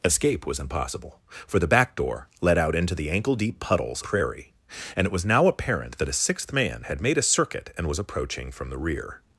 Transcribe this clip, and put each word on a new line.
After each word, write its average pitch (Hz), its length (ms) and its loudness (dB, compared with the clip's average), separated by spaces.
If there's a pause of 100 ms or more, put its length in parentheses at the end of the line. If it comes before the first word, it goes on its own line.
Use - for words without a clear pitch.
Escape 131 440 2
was 69 120 -4
impossible, 67 600 -6 (280)
for - 120 2
the 87 80 4
back 123 280 4
door 60 320 -4 (140)
led 87 160 6
out 80 180 2
into 87 200 2
the 76 140 -4
ankle 107 260 0
deep 107 240 -2
puddles - 420 0
prairie; - 540 -2 (420)
and 95 100 2
it 92 60 0
was 92 140 -2
now 127 200 6
apparent 71 520 0
that 71 100 0
a 69 60 -4
sixth - 380 -2
man 104 320 -2
had - 200 -6
made 147 160 2
a 127 60 2
circuit - 520 0
and 82 120 -4
was 76 100 0
approaching 64 540 -6
from 65 180 -10
the 65 80 -8
rear. 73 440 -4 (160)